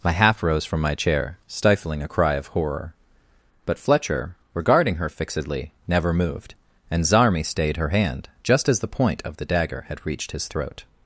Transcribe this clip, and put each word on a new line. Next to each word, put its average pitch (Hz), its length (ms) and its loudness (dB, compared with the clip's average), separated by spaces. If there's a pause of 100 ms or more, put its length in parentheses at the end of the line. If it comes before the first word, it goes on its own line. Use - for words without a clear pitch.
I 87 100 2
half 107 280 4
rose 80 240 0
from 80 160 -2
my 76 140 0
chair, 73 500 -2
stifling 80 560 0
a 73 60 -6
cry 80 260 2
of 71 140 -4
horror; 78 480 -4 (720)
but 87 100 -2
Fletcher, 82 580 0 (200)
regarding 123 400 2
her 80 140 -4
fixedly, 71 640 -6 (140)
never 87 240 2
moved... 85 440 -2 (340)
and 170 160 0
Zarmi 104 400 4
stayed 76 320 -2
her 78 120 -2
hand 87 400 -2 (120)
just - 260 2
as 123 120 2
the 113 80 -4
point - 360 0
of - 140 -8
the - 80 -6
dagger 82 440 -2
had - 160 -10
reached - 260 -6
his - 160 -6
throat! - 380 -6 (200)